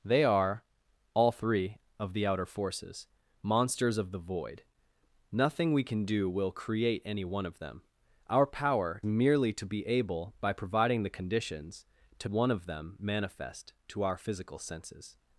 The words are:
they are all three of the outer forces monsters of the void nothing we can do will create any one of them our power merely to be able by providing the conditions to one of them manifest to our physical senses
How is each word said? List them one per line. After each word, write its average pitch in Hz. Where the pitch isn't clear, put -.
they 127
are 101
all 117
three 107
of 98
the 104
outer 95
forces -
monsters 117
of 95
the 98
void 85
nothing 156
we 139
can 107
do 101
will 92
create 113
any 101
one 95
of 85
them 67
our 139
power 107
merely 120
to -
be 101
able 101
by 101
providing 110
the 95
conditions 90
to -
one 113
of 95
them 82
manifest 101
to 101
our 92
physical 92
senses -